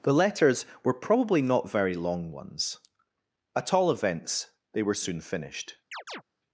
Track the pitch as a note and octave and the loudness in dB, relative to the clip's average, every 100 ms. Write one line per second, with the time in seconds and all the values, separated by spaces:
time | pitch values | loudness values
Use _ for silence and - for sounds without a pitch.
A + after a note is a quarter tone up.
0 | - C#3 G3 G#3 D3+ B2 - - - B2+ | 4 4 4 6 4 4 -4 -4 -2 -2
1 | - A#3 A3 F3 B2+ B2+ - G#2+ F#2+ F2 | 2 2 4 2 4 0 2 0 0 0
2 | E2+ F2 E2 C#2+ - D2 - - _ _ | -2 -2 -6 -10 -14 -8 -8 -8 _ _
3 | _ _ _ _ _ B2 - F#3+ F3+ A#2+ | _ _ _ _ _ -6 0 2 2 2
4 | G2+ E2 - - - _ _ A2 G2+ G2+ | 0 -2 -6 -8 -8 _ _ -2 0 0
5 | - E2+ - F2+ C#2 - - - _ - | -4 -6 -6 -8 -8 -12 -14 -18 _ -16
6 | - - _ _ _ | -12 -14 _ _ _